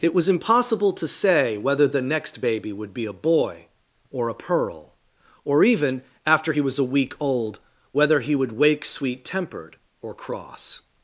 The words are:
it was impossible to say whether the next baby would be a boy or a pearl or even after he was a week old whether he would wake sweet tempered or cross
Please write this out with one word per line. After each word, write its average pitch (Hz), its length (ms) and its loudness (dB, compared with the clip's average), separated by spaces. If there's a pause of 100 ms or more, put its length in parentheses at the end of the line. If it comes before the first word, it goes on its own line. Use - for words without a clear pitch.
it 165 140 0
was 170 120 4
impossible 202 640 2
to 180 140 -4
say 143 520 2
whether 139 280 4
the 135 140 0
next 143 400 -4
baby 113 320 -2
would 101 220 -10
be 117 120 -4
a 104 80 -6
boy 113 540 0 (440)
or 120 180 -4
a 113 40 -6
pearl 107 600 -4 (500)
or 143 220 4
even 147 380 2 (220)
after 156 280 2
he 147 100 0
was 135 180 0
a 135 60 2
week 131 340 0
old 123 400 -2 (340)
whether 147 280 4
he 139 140 -2
would 131 180 0
wake 147 340 2
sweet 127 400 -4
tempered 107 520 -6 (260)
or 107 100 -10
cross - 680 -10 (240)